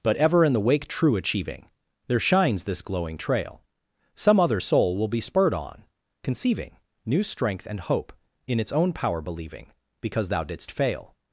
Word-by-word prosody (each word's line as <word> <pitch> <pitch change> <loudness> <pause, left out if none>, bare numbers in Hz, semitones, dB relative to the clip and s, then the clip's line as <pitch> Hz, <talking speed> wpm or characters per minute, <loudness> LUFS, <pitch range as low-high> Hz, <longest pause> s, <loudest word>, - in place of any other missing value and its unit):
But 110 -3 +1
ever 160 +3 +5
in 150 -4 +3
the 115 - +2
wake 135 +8 +1
true 155 -7 +2
achieving, 95 - -4 0.4
There 120 -1 +1
shines 125 - +3
this 90 -2 -1
glowing 85 -4 -6
trail - - -3 0.5
Some 210 -1 +6
other 160 - +2
soul 90 0 +2
will 110 +2 -1
be 115 +2 -3
spurred 190 - +2
on, - - -8 0.4
conceiving, 245 -3 0 0.3
New 145 - +1
strength 110 - -2
and 105 -1 -7
hope, 90 - -3 0.3
in 120 -3 -1
its 110 - -2
own 170 +5 +1
power 85 - -3
believing, 80 -1 -11 0.3
Because - - -3
thou - - -1
didst - - -5
fail. - - -3
115 Hz, 175 wpm, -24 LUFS, -, 0.5 s, Some